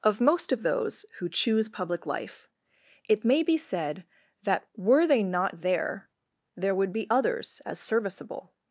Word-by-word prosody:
Of 215 Hz, -1 st, +3 dB
most 295 Hz, +8 st, +3 dB
of -, -, 0 dB
those -, -, -1 dB
who 175 Hz, -, -3 dB
choose 220 Hz, +5 st, +2 dB
public 175 Hz, -4 st, -5 dB
life, -, -, -6 dB, 0.6 s
it 430 Hz, -8 st, +2 dB
may 265 Hz, +7 st, +4 dB
be 325 Hz, 0 st, +3 dB
said 180 Hz, -, -2 dB, 0.4 s
that -, -, 0 dB
were 250 Hz, -, +5 dB
they 280 Hz, -8 st, +4 dB
not 185 Hz, -2 st, -1 dB
there, 185 Hz, +2 st, -2 dB, 0.5 s
there 195 Hz, +2 st, 0 dB
would 195 Hz, 0 st, 0 dB
be 215 Hz, 0 st, -4 dB
others 450 Hz, -, +1 dB
as -, -, -1 dB
serviceable. 210 Hz, -4 st, -3 dB
215 Hz, 160 wpm, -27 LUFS, 185-295 Hz, 0.6 s, were